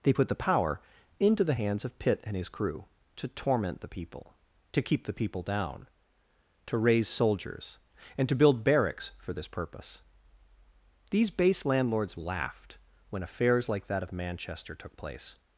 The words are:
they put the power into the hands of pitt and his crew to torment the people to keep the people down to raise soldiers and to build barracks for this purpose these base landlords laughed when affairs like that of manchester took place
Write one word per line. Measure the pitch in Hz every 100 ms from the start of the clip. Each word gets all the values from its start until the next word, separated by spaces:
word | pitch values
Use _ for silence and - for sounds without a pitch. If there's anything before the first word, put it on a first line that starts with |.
they | 143
put | 131 131
the |
power | - - 160 82 73 _ _ _ _
into | 202 214
the | 170
hands | 123 104 101
of | 123 _
pitt | 131 107
and | - 95
his | 87
crew | - 101 76 - _ _ -
to | 135
torment | - - 123 92 -
the | -
people | 101 82 - - _ _ _ _
to | -
keep | - 143 -
the |
people | - 107 95
down | 90 101 85 - - _ _ _ _ _ _ _ -
to | 117
raise | 117 117 107
soldiers | - 117 101 - - - - _ _ - -
and | 135
to | 135
build | 147 123
barracks | 117 147 95 - - -
for | -
this | 87 -
purpose | - 82 - - - _ _ _ _ _ _ _ _ _ _ _
these | 202 226
base | - 180 190
landlords | 147 131 123 110 101 -
laughed | 82 90 62 - - - _ _ _
when | 98
affairs | 92 - 120 123 117
like | 101 -
that | 95
of | 90
manchester | 90 90 87 - 82 -
took | 80 - -
place | 78 64 - - _